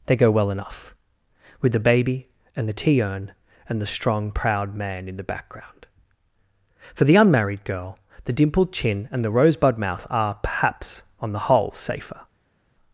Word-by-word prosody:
They 130 - +4
go 120 -2 +5
well 105 -2 +2
enough 100 0 -10 0.7
with 130 -2 +2
the 115 - +2
baby 125 +3 +2 0.3
and 110 - -3
the 110 - -4
tea 135 +5 +3
urn, 100 -1 -6 0.4
and 115 -3 -3
the 105 - -4
strong, 105 +1 -1
proud 100 -1 -2
man 95 -3 -7
in 95 - -11
the 100 - -10
background. - - -12 1.1
For 150 - +2
the 155 +4 +7
unmarried 110 - +5
girl 95 -1 -8 0.3
the 125 - -3
dimpled 170 +7 +2
chin 110 - -2
and 130 -3 -3
the 110 - -2
rosebud 135 0 +4
mouth 95 -4 -5
are, 110 -4 -1
perhaps, - - -2 0.2
on 110 -2 -6
the 105 - -5
whole - - +4
safer. - - -8
110 Hz, 165 wpm, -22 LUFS, 100-130 Hz, 1.1 s, the